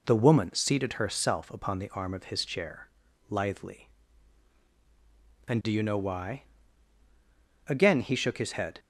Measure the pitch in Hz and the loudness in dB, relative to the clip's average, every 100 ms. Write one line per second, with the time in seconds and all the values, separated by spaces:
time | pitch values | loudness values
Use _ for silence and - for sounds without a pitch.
0 | - 113 127 156 87 - - 143 127 - | 4 6 8 8 4 -4 0 0 -2 -4
1 | 104 - - 90 - 110 - 95 98 101 | -4 -2 -2 -2 -6 -8 -6 -6 -6 -6
2 | 92 92 - 101 - 95 80 - - _ | -6 -8 -6 -6 -6 -8 -8 -12 -20 _
3 | _ _ _ 104 101 92 95 98 - _ | _ _ _ -2 -2 -4 -10 -16 -20 _
4 | _ - - _ _ _ _ _ _ _ | _ -20 -20 _ _ _ _ _ _ _
5 | - - - - - 120 113 107 107 104 | -20 -20 -20 -20 -4 -2 0 0 0 0
6 | 98 90 92 135 - - _ _ _ _ | -2 -4 -6 -10 -14 -20 _ _ _ _
7 | - _ _ _ _ _ - 139 202 151 | -20 _ _ _ _ _ -6 4 6 4
8 | 104 127 123 - 113 - 85 - | 0 0 -2 -2 -6 -4 -6 -8